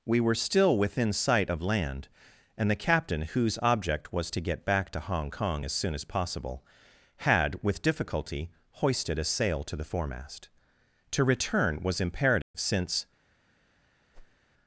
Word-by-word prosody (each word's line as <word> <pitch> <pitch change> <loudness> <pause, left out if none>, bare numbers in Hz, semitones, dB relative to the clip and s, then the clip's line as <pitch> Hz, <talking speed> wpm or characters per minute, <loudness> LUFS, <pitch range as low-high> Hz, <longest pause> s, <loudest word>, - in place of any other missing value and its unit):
We 115 +1 +3
were 115 -1 +3
still 145 - +4
within 105 +2 +1
sight 100 -4 +3
of 85 -2 -2
land, 85 -9 -2 0.5
and 105 -1 +2
the 105 - +2
captain, 165 - +2
whose 110 +6 0
object 100 -11 +1
was 85 -1 -2
to 90 - -3
get 85 -1 -4
back 95 -1 +1
to - - -6
Hong 80 -7 -4
Kong 75 -4 -3
as 70 +1 -4
soon 80 +2 -1
as 70 - -6
possible, 70 -9 -5 0.5
had - - +3
with 100 -2 -1
difficulty 80 - -2 0.2
hoisted 125 - 0
a 80 - -1
sail 80 - +1
to - - -7
the 75 - -7
foremast. 70 -6 -7 0.6
To 135 - +3
return 125 -11 +2
was 95 0 -1
imperative, 85 -2 +1
since 90 -4 0
90 Hz, 150 wpm, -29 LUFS, 75-115 Hz, 0.6 s, still